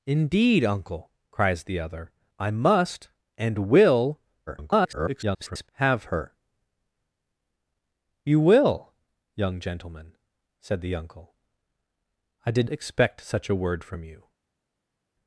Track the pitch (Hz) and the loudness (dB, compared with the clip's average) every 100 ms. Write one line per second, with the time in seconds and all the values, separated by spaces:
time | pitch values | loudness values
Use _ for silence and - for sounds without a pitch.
0 | - 147 151 190 240 208 110 101 - 82 | -2 0 2 2 4 4 2 -2 -6 -10
1 | - _ _ - 98 87 - 90 80 82 | -10 _ _ 0 0 0 -4 -6 -6 -12
2 | 82 _ _ _ 98 107 147 202 180 - | -16 _ _ _ -4 0 2 2 0 -6
3 | - _ _ - 113 104 98 147 208 123 | -20 _ _ -6 -4 -2 4 6 6 4
4 | 131 151 _ _ - - 76 214 180 127 | 0 -6 _ _ -16 -14 -2 0 0 -2
5 | 135 135 104 95 - 87 - - 135 120 | -6 -4 -4 -4 -8 -14 -14 -4 0 0
6 | - 85 - _ _ _ _ _ _ _ | -2 -6 -6 _ _ _ _ _ _ _
7 | _ _ _ _ _ _ _ _ _ _ | _ _ _ _ _ _ _ _ _ _
8 | _ _ 143 151 156 233 240 98 - _ | _ _ 2 4 6 6 4 0 -8 _
9 | _ _ _ - 98 92 92 87 87 80 | _ _ _ -4 -4 -2 -8 -8 -12 -16
10 | 80 _ _ _ _ _ - 95 90 87 | -18 _ _ _ _ _ -6 -6 -4 -6
11 | 80 - 85 _ _ _ _ _ _ _ | -8 -18 -20 _ _ _ _ _ _ _
12 | _ _ _ _ - 113 120 147 - - | _ _ _ _ -2 0 -2 -4 -8 0
13 | 120 - - 107 - 98 90 87 - 87 | 0 0 -6 -6 -2 -2 -2 -4 -8 -14
14 | 80 - _ _ _ _ _ _ _ _ | -14 -20 _ _ _ _ _ _ _ _
15 | _ _ | _ _